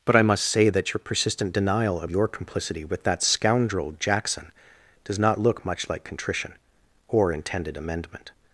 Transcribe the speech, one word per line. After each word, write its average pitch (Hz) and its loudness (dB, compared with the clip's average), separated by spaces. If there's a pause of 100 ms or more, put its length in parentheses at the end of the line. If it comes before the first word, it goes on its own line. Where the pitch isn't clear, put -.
But 117 4
I 113 10
must 107 4
say 110 4
that 95 0
your 107 -4
persistent - -2
denial 98 0
of 82 -6
your 98 2
complicity - -8
with 85 -8
that 87 0
scoundrel 101 0
Jackson - -2 (520)
does 104 -6
not 107 2
look 110 2
much - -6
like 80 -6
contrition, - -8 (540)
or 98 4
intended 78 -6
amendment." 82 -8 (220)